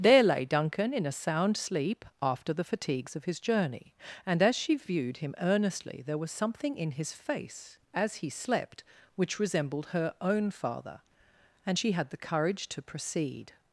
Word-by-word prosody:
There 250 +5 +12
lay 180 - +4
Duncan 155 - +1
in 235 - +1
a 140 - -1
sound 170 +8 +2
sleep 185 - -1 0.2
after 135 +4 +1
the 180 - -1
fatigues 150 - -3
of 160 - -7
his 175 -3 -2
journey, 200 - 0 0.3
and 175 -1 +2
as 220 +6 +8
she 320 +4 +3
viewed 165 - -2
him 145 -3 -6
earnestly 195 +1 +1
there 150 0 -2
was 160 +1 -5
something 230 +7 -2
in 160 - -3
his 155 +2 -4
face, 295 - -7 0.2
as 215 0 +1
he 175 -7 -5
slept, - - -2 0.3
which 180 -3 0
resembled 150 -8 0
her 165 -2 -1
own 205 +3 +2
father, 195 - -6 0.7
and 185 -1 +2
she 215 +5 +3
had 160 -8 -1
the - - -9
courage 170 +5 0
to 145 - -6
proceed. 150 0 -4
175 Hz, 175 wpm, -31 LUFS, 150-210 Hz, 0.7 s, There